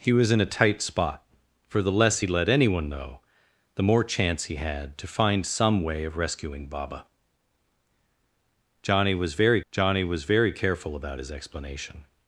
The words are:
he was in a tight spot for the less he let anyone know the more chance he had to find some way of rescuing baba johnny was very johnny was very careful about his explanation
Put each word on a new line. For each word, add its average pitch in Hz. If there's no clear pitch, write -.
he 123
was 120
in 113
a 95
tight -
spot 80
for 104
the 95
less 110
he 104
let 87
anyone 101
know 69
the 95
more 110
chance 87
he 80
had 73
to -
find 101
some 110
way 78
of 80
rescuing 73
baba 71
johnny 98
was 87
very 110
johnny 95
was 85
very 107
careful 85
about 69
his 67
explanation 71